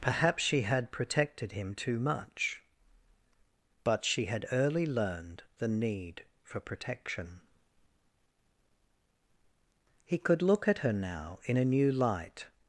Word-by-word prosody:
Perhaps 145 +6 +3
she 145 -2 +4
had 120 +2 0
protected 130 -2 -1
him 100 -1 -7
too 120 +2 -2
much 140 +5 -2 1.2
but - - +2
she - - +2
had - - -4
early 145 +6 +2
learned 95 - -3 0.2
the 115 - -2
need 110 -6 -3 0.2
for - - -8
protection. 90 +1 -8 2.6
He 175 0 -1
could 170 0 +3
look 200 +3 +4
at 205 0 +5
her 125 -6 +1
now 90 -2 -6
in 125 0 +2
a 125 - +4
new 135 +2 +5
light. 115 -10 -1
120 Hz, 125 wpm, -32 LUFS, 95-140 Hz, 2.6 s, at